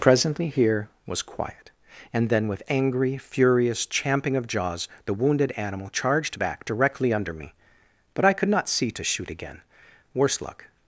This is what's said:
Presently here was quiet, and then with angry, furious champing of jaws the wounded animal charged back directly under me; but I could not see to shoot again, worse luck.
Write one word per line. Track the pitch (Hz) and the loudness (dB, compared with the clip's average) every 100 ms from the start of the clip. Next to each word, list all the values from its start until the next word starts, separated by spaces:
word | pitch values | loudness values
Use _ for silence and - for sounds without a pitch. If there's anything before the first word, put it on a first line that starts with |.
Presently | 135 127 160 147 165 | 6 6 4 -2 -4
here | 131 113 107 104 _ - | 2 2 2 -4 _ -8
was | 90 | -8
quiet, | - - - - - _ _ - - | -8 -8 -8 -8 -20 _ _ -20 -6
and | 117 113 | -2 2
then | 113 107 | 2 0
with | 98 - | -6 -2
angry, | 135 135 127 131 135 | 0 0 0 -2 -2
furious | - - 127 123 120 113 - | -8 2 4 6 2 0 -4
champing | - 143 139 139 131 | -4 -2 -2 0 -2
of | 117 | -2
jaws | 107 90 85 - - | -2 -2 -4 -10 -10
the | - | -6
wounded | 101 135 143 135 - | 0 2 2 0 -2
animal | 104 95 98 | -6 -6 -6
charged | - 131 147 151 101 | -4 0 0 -2 -4
back | 92 76 - | -4 -4 -6
directly | 113 135 - 131 | 0 0 2 0
under | 107 90 | 0 -2
me; | 80 76 _ _ _ _ _ _ - | -8 -14 _ _ _ _ _ _ 2
but | |
I | 190 | 2
could | 196 202 | 4 0
not | 202 - | 0 0
see | - 120 | -2 -2
to | - | -4
shoot | - - 85 | -6 -6 -8
again, | 85 78 - _ _ - - _ | -12 -12 -16 _ _ -20 -20 _
worse | 123 135 - | 0 0 0
luck. | - - - _ | -8 -12 -20 _